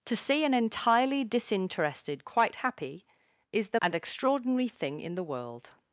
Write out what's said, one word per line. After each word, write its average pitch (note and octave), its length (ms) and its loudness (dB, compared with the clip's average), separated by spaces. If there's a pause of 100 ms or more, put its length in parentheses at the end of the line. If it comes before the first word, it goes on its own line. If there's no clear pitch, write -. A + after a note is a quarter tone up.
To A#3+ 100 0
see D4 280 0
an C#4 120 4
entirely A#3+ 680 2
disinterested F#3 1000 -2
quite - 420 0
happy D#3+ 420 -4 (460)
is G#3+ 200 0
the A#3 100 2
and F3 140 2
extraordinary B3+ 720 0
thing D3 320 -4
in E3+ 160 -8
the F#3 80 -4
world. B2 480 -8 (220)